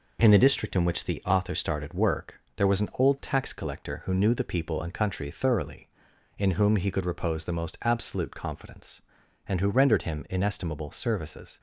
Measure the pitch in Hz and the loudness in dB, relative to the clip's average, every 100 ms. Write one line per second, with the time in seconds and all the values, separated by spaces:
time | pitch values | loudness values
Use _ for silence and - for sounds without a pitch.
0 | _ - 113 104 131 - - 95 87 85 | _ 4 8 8 6 2 -2 0 0 -2
1 | - 82 98 92 90 82 - 76 73 85 | -4 -4 0 0 0 -4 -2 -4 -4 0
2 | 104 - - - _ - 98 95 104 - | 0 0 -6 -20 _ 0 2 2 0 2
3 | 135 139 - 139 - - 76 69 - 71 | 2 2 -2 -2 -2 -4 -6 -6 -8 -8
4 | - 92 104 120 - 87 80 78 85 - | -2 2 2 2 0 -2 -2 -4 -4 -2
5 | 104 - 73 - 131 110 73 73 - _ | -2 -2 -8 -2 0 0 -2 -10 -18 _
6 | _ _ _ - 98 85 104 107 92 95 | _ _ _ -2 0 2 2 2 0 -2
7 | 87 82 85 80 - 85 82 - 117 120 | -4 -2 -2 -2 -2 -4 -4 -4 -2 0
8 | - 95 80 - 80 73 - - - - | 0 -2 -4 -4 -8 -8 -12 -14 -14 -16
9 | _ _ _ _ - 92 98 110 139 101 | _ _ _ _ -4 0 2 4 4 4
10 | 82 78 - 92 101 - 85 76 73 - | 2 -4 -2 0 0 0 -4 -4 -6 -4
11 | 120 104 76 - - - | -2 -2 -4 -10 -16 -18